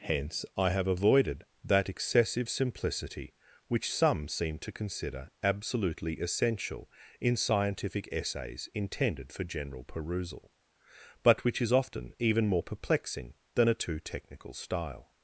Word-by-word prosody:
Hence 70 +2 -2
I 95 -1 +4
have 95 0 +1
avoided 95 - +4 0.2
that 100 0 +4
excessive 120 +4 +2
simplicity 125 0 -2 0.3
which - - 0
some 75 0 +3
seem 80 -2 -2
to - - -7
consider 70 -10 -6
absolutely 100 -5 0
essential 105 +4 0 0.3
in 120 0 +3
scientific 100 -3 +1
essays - - -4
intended 100 -2 -1
for - - -5
general 70 -3 -7
perusal, 85 +1 -6 0.7
but - - +7
which 120 +1 +1
is 120 -1 +1
often 125 - +1
even 110 -2 +4
more 90 -4 +2
perplexing - - -2 0.2
than 120 -1 +6
a 115 - +5
too 80 -8 -3
technical - - -10
style. 85 -7 -6
95 Hz, 130 wpm, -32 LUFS, 80-115 Hz, 0.7 s, but